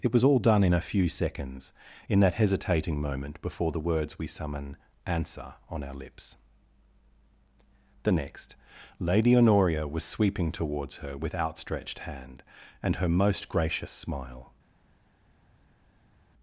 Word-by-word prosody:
It 125 -1 0
was 120 -1 +5
all 135 -1 +6
done 110 -4 +5
in 90 -2 +4
a 85 - +3
few 95 -1 0
seconds, 65 -3 -2 0.3
in 100 - +4
that 95 -3 +5
hesitating 90 -7 +1
moment 70 0 -6
before 80 -2 -3
the 80 - -3
words 80 -2 -2
we - - -5
summon 70 -2 -3 0.3
answer 85 -1 -4 0.2
on 80 -3 -6
our 70 -1 -10
lips. 70 - -12 1.7
The - - +2
next, - - -3 0.4
Lady 110 +8 +4
Honoria 95 -10 +5
was 80 +2 -1
sweeping 95 -6 +2
towards 75 -4 -4
her 70 0 -9
with - - -6
outstretched - - -4
hand, 65 -1 -12 0.4
and - - 0
her 90 0 -1
most 100 +4 +2
gracious 80 -3 -1
smile. 60 -2 -5
80 Hz, 135 wpm, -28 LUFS, 70-95 Hz, 1.7 s, all